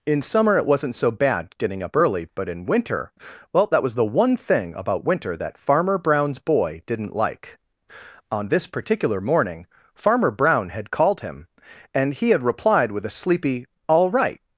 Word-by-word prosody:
In 150 Hz, -2 st, +1 dB
summer 215 Hz, -, +3 dB
it -, -, +1 dB
wasn't 140 Hz, -3 st, +1 dB
so -, -, +1 dB
bad 110 Hz, -, -1 dB
getting 95 Hz, -1 st, -4 dB
up 85 Hz, -, -9 dB
early, 85 Hz, -, +2 dB
but 95 Hz, -, -6 dB
in 90 Hz, +1 st, -9 dB
winter 235 Hz, -, -1 dB, 0.4 s
well, 205 Hz, -, +4 dB
that 160 Hz, -, +2 dB
was 130 Hz, -, -2 dB
the 120 Hz, -, +1 dB
one 215 Hz, -, +3 dB
thing 90 Hz, -, -1 dB
about -, -, -4 dB
winter -, -, -1 dB
that -, -, -8 dB
Farmer 175 Hz, +7 st, +2 dB
Brown's 145 Hz, -4 st, +1 dB
boy 80 Hz, -, 0 dB
didn't 110 Hz, -4 st, -6 dB
like. -, -, -4 dB, 0.7 s
On 105 Hz, -1 st, -3 dB
this 170 Hz, -, +1 dB
particular 215 Hz, -, -2 dB
morning 95 Hz, -, 0 dB, 0.3 s
Farmer -, -, +2 dB
Brown -, -, +2 dB
had -, -, -10 dB
called -, -, +2 dB
him, 75 Hz, +6 st, -12 dB, 0.4 s
and 135 Hz, +1 st, 0 dB
he 235 Hz, -, 0 dB
had 125 Hz, -, +3 dB
replied 120 Hz, -, +2 dB
with 105 Hz, -, -6 dB
a 110 Hz, -, -5 dB
sleepy 135 Hz, -, -1 dB, 0.2 s
"All 170 Hz, +4 st, +5 dB
right." 260 Hz, +6 st, 0 dB
140 Hz, 180 wpm, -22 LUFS, 105-175 Hz, 0.7 s, All